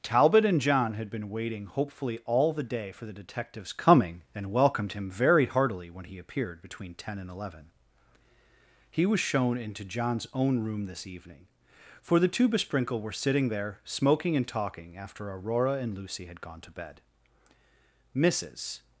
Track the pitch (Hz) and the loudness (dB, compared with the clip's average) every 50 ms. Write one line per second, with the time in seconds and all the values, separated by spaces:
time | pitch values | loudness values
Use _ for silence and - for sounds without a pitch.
0 | - - 113 123 139 160 190 220 220 208 185 147 120 143 143 131 120 110 104 107 | -4 2 6 8 8 8 8 8 6 6 2 4 4 4 4 4 2 0 -2 -4
1 | 113 101 117 110 104 101 104 113 113 117 110 104 101 95 - 139 147 143 - - | -6 -6 -6 -8 -6 -6 -4 -4 -4 -4 -4 -6 -8 -6 -2 -2 -2 -2 -4 -6
2 | 139 123 113 113 _ - 117 127 147 165 156 151 131 113 127 117 107 98 95 - | -4 -4 -4 -6 _ 0 2 4 4 4 2 -2 -4 -4 -4 -6 -6 -8 -10 -12
3 | 120 107 95 101 95 - - 123 117 _ - 110 92 - - - - 165 175 139 | -12 -12 -12 -14 -16 -8 -8 -8 -8 _ -10 -12 -12 -10 -12 2 6 8 8 8
4 | 98 82 85 87 - _ _ 104 98 98 101 123 139 139 - - 104 95 - 104 | 6 2 -6 -12 -16 _ _ -8 -8 -2 2 4 2 4 2 0 -4 -4 -6 -8
5 | 101 92 90 95 120 151 175 160 131 - - 131 135 127 104 90 87 85 85 92 | -8 -8 -2 2 4 6 6 6 4 4 2 0 2 2 -2 -6 -10 -12 -14 -14
6 | 92 - 95 90 85 - - 143 120 92 85 80 - - - - 101 87 85 - | -14 -12 -14 -14 -14 -8 -6 -6 -6 -6 -8 -14 -16 -18 -14 -12 -12 -12 -12 -12
7 | - - 104 98 92 90 90 92 104 98 82 82 76 80 _ _ _ _ _ _ | -10 -10 -8 -8 -10 -10 -10 -8 -10 -10 -10 -14 -20 -20 _ _ _ _ _ _
8 | _ _ _ _ _ _ _ _ _ _ _ _ _ _ _ _ _ _ - 160 | _ _ _ _ _ _ _ _ _ _ _ _ _ _ _ _ _ _ 0 0
9 | 170 202 220 - - - - 139 127 123 120 123 113 107 101 - 101 95 95 120 | 2 2 2 2 0 0 2 2 2 2 0 -2 -6 -8 -10 -10 -10 -6 -4 -4
10 | 120 120 120 113 - - - 127 131 135 131 120 110 110 107 104 101 92 90 - | -2 -2 -2 -4 -6 -6 -2 0 2 2 2 0 0 -2 -4 -4 -6 -6 -8 -10
11 | - 95 90 87 - 87 80 69 - _ _ _ _ _ _ - - - - - | -12 -12 -12 -12 -14 -18 -20 -20 -20 _ _ _ _ _ _ -20 -20 -20 -20 -20
12 | _ - 170 170 180 180 - - 247 233 220 208 - - - 135 123 - 131 113 | _ 2 4 4 4 4 4 4 4 4 4 0 0 0 0 0 0 0 -2 -4
13 | 104 107 101 - - 139 135 143 135 120 107 101 101 104 98 - _ - - - | -4 -6 -8 -2 0 2 4 4 2 2 0 -2 -4 -6 -8 -12 _ -10 -2 2
14 | 139 139 151 156 - 175 160 139 120 - - 113 104 95 - - 85 85 85 95 | 6 6 6 4 4 0 0 0 0 0 -2 -2 -2 -2 -6 -10 -16 -14 -12 -12
15 | 98 101 - - 104 101 95 95 92 107 117 120 127 131 139 139 127 113 101 95 | -12 -12 -10 -10 -10 -8 -8 -8 -4 -2 0 2 2 2 0 -2 -4 -6 -6 -6
16 | 98 92 - - 90 82 85 - - 85 82 78 - 90 85 87 85 76 71 - | -8 -10 -10 -10 -10 -12 -14 -14 -14 -14 -14 -14 -16 -14 -12 -12 -12 -12 -14 -18
17 | _ _ _ _ _ _ _ _ _ _ _ _ _ _ _ _ _ _ _ _ | _ _ _ _ _ _ _ _ _ _ _ _ _ _ _ _ _ _ _ _
18 | _ _ _ 131 156 175 - - 87 76 62 - - - - - _ _ _ _ | _ _ _ 2 2 4 2 2 -6 -8 -12 -12 -12 -12 -12 -14 _ _ _ _